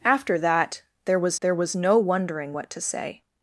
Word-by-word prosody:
After 265 -7 +3
that 165 0 +1 0.2
there 185 0 +3
was 180 0 0
there 180 -1 +2
was 175 +1 -1
no 190 +5 +4
wondering 175 -7 -1
what 150 - -8
to - - -10
say. - - -5
180 Hz, 195 wpm, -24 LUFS, 165-185 Hz, 0.2 s, no